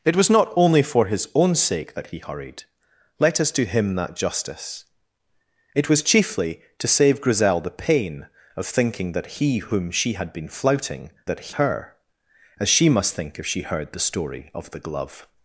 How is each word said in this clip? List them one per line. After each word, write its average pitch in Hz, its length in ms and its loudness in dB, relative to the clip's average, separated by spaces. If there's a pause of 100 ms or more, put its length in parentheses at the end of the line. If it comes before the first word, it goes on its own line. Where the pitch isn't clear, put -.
It 160 120 2
was 190 140 4
not 214 260 6
only 165 260 6
for 120 240 2
his 98 300 -4
own 175 180 4
sake - 400 -2
that 85 140 -8
he 82 100 -12
hurried; 71 460 -12 (560)
let 160 200 2
us 156 120 0
do 131 140 2
him 104 320 0
that 87 180 -4
justice. - 680 -6 (920)
It 143 140 0
was 151 120 6
chiefly 90 640 2 (160)
to - 80 -4
save 139 340 4
Grizel 101 400 2
the 87 80 -8
pain 95 560 -2 (320)
of 92 80 -6
thinking 110 460 -2
that 85 260 -6
he 139 220 0
whom 90 320 -2
she 117 220 -2
had 90 200 -6
been 78 160 -10
flouting 131 600 -4 (140)
that - 260 -6
her, 123 460 -2 (640)
as 104 80 -2
she 165 200 4
must 107 260 2
think 76 260 -8
if - 60 -10
she 87 160 -6
heard 78 280 -6
the - 160 -6
story 69 480 -8
of - 160 -12
the 78 80 -12
glove. 71 480 -10 (180)